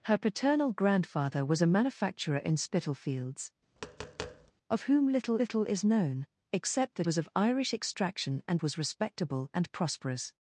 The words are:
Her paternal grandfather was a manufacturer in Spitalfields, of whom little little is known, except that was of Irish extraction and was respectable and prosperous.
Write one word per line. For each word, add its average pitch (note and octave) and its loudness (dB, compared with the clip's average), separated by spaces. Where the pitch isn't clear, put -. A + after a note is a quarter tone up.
Her G#3+ 4
paternal C4 2
grandfather D#3+ 2
was D#3 2
a E3+ 6
manufacturer F#3+ 0
in D#3+ 0
Spitalfields, C3+ -4
of A3+ 0
whom C#4 4
little A#3 0
little A3 0
is G3+ -2
known, D#3+ 2
except - -2
that E3+ 0
was E3 2
of D#3+ -2
Irish B3 2
extraction - -4
and E3+ 0
was D3+ -2
respectable C#3+ -4
and F3 -2
prosperous. - -4